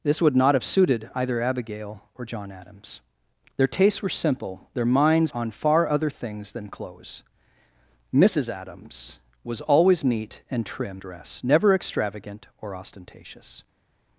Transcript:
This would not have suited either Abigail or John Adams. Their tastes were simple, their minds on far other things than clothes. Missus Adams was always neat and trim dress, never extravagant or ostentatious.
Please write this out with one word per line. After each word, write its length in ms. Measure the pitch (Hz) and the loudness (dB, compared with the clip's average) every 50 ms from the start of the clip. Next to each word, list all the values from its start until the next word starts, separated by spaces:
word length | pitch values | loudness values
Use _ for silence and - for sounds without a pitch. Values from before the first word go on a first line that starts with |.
| _ | _
This 160 | 147 151 - | 2 2 4
would 160 | 175 151 127 | 4 4 6
not 200 | 131 131 139 143 | 6 4 6 4
have 80 | 127 - | 2 0
suited 480 | - - 190 185 156 127 110 113 - - | 2 4 4 4 4 4 -2 -2 -8 -4
either 300 | 131 127 127 123 117 120 | -4 -2 -2 -2 -2 0
Abigail 600 | 127 127 123 117 110 104 107 107 101 107 101 _ _ _ | 0 -2 -2 -6 -6 -8 -8 -8 -10 -12 -14 _ _ _
or 100 | - 123 | -12 -10
John 260 | 110 120 107 101 98 | -8 -8 -8 -8 -10
Adams. 500 | 98 92 95 95 95 98 - - - - _ _ _ _ _ _ _ _ _ _ _ | -12 -14 -16 -18 -20 -20 -18 -18 -18 -18 _ _ _ _ _ _ _ _ _ _ _
Their 100 | - 135 | 0 2
tastes 340 | - - - 190 208 - - | 2 4 4 4 4 4 0
were 80 | - 185 | -4 -4
simple, 580 | - - - 156 131 127 110 98 95 - - _ _ | -4 0 0 0 0 -2 -6 -10 -10 -12 -18 _ _
their 120 | 123 117 | -2 0
minds 460 | 120 127 135 147 156 160 165 165 151 - | 2 4 4 4 4 4 4 2 0 0
on 160 | 120 117 113 | -4 -6 -6
far 380 | 110 - - 151 151 165 170 - | -8 -2 0 2 2 2 2 2
other 200 | 147 147 156 151 | 0 0 0 -4
things 440 | - - 127 110 104 104 101 - - | -4 -6 -8 -8 -8 -8 -10 -10 -10
than 160 | 113 104 101 | -10 -10 -10
clothes. 560 | - - 107 92 90 90 - - - - _ _ _ _ _ _ _ _ _ _ _ _ _ _ _ _ _ _ - | -10 -12 -12 -12 -12 -16 -16 -16 -16 -16 _ _ _ _ _ _ _ _ _ _ _ _ _ _ _ _ _ _ 4
Missus 360 | 135 175 220 - 160 123 110 | 6 6 6 4 0 -4 -4
Adams 680 | 101 95 92 92 85 - - - - - - - - _ _ _ _ _ _ | -8 -10 -12 -14 -14 -16 -16 -16 -14 -12 -12 -12 -14 _ _ _ _ _ _
was 180 | 120 117 110 | -8 -8 -6
always 440 | - - 147 151 175 190 185 160 - | 0 4 4 6 6 6 4 4 2
neat 380 | 131 117 110 107 - - - _ _ | 0 0 0 -4 -8 -12 -20 _ _
and 160 | 127 120 110 | -4 -4 -4
trim 380 | - - - 123 101 95 | -4 -6 -8 -8 -8 -8
dress, 480 | 95 95 92 90 85 - - - - - | -10 -12 -12 -12 -12 -12 -12 -10 -4 2
never 300 | 123 143 165 196 208 190 | 4 4 6 6 4 4
extravagant 720 | 190 - - - 139 107 101 98 107 - 104 101 104 - _ _ _ | 4 0 -2 -2 -2 -2 -2 -4 -8 -10 -10 -12 -12 -16 _ _ _
or 120 | - 104 95 | -10 -10 -10
ostentatious. 880 | 92 95 - - 98 90 - - 98 95 - - - - - - - _ _ _ _ _ _ _ _ _ _ _ | -10 -12 -14 -16 -16 -18 -18 -20 -18 -18 -18 -18 -16 -16 -16 -16 -16 _ _ _ _ _ _ _ _ _ _ _